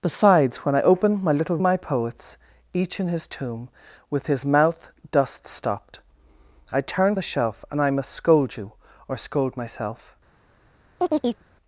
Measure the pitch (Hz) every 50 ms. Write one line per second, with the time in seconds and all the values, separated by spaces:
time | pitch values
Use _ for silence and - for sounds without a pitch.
0 | - 170 - - - 202 190 165 139 127 - - - 147 139 139 - 160 185 180
1 | - 208 208 196 190 170 147 143 160 - 175 151 185 180 185 185 - - 143 123
2 | 117 117 - - - - - _ _ _ _ _ _ _ - 180 185 180 - -
3 | 190 175 170 165 - - - - 139 123 117 113 120 123 _ - - - - -
4 | _ _ 151 139 - - 143 127 135 139 143 147 151 165 165 - - - _ _
5 | - - - 143 135 - - - _ - - - - 120 104 - _ _ - -
6 | _ _ _ _ _ _ _ _ _ _ _ _ _ - - 135 139 - - -
7 | 190 196 214 190 175 - - 143 120 113 - - - - - 147 147 139 139 139
8 | 131 - - - - 170 160 151 139 120 - 123 101 104 - _ _ - - -
9 | - - 131 117 - - - 147 135 131 - 123 120 113 - - 113 104 113 -
10 | - - _ _ _ _ _ _ _ _ _ _ _ _ _ _ _ _ _ _
11 | 359 - 302 302 - 240 240 _ _ _ _ _ _